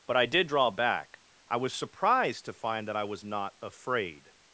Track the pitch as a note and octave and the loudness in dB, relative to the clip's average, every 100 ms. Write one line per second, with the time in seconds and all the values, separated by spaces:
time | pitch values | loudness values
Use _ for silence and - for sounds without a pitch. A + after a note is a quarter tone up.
0 | - B2+ A#2+ E3 E3+ C#3+ B2 G2 A#2+ F#2 | 2 2 4 2 2 4 2 2 0 0
1 | C#2+ - _ _ _ A#2+ B2+ - C#3+ - | -6 -20 _ _ _ -2 -2 -4 -8 -2
2 | G3 B3+ F#3 A#2+ - - A2+ A2 G#2+ G#2+ | 2 4 2 -2 -10 -6 -4 -4 -4 -4
3 | G#2 G2+ G#2 G#2 G2 _ G#2+ - - B2 | -4 -6 -6 -6 -6 _ -14 -12 -4 -2
4 | F#2 D2 C2+ _ _ | -2 -8 -20 _ _